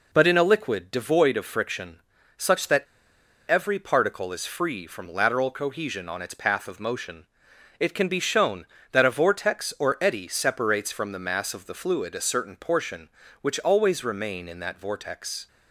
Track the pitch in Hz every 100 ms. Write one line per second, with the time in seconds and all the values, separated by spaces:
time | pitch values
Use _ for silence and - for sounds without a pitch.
0 | _ 156 165 175 175 214 - 101 90 127
1 | 117 165 147 107 92 113 107 - 90 82
2 | _ _ _ _ - 185 - 143 - _
3 | _ _ _ _ - 175 202 202 - 139
4 | 104 - 92 90 - - 170 107 85 -
5 | 90 87 110 123 131 - 143 135 151 98
6 | 87 87 90 - 107 101 - 87 110 123
7 | - 82 78 _ _ - - _ 165 -
8 | 190 185 - 220 170 92 78 - _ 135
9 | 127 127 180 196 208 - - - 135 -
10 | 190 117 87 - 139 - 110 104 104 -
11 | 104 95 90 92 - 101 - 92 180 170
12 | 87 92 - 123 98 92 - 170 - 85
13 | 80 _ - - 139 - 165 202 208 170
14 | 123 101 107 92 87 87 87 - 98 104
15 | 90 90 - - - _ _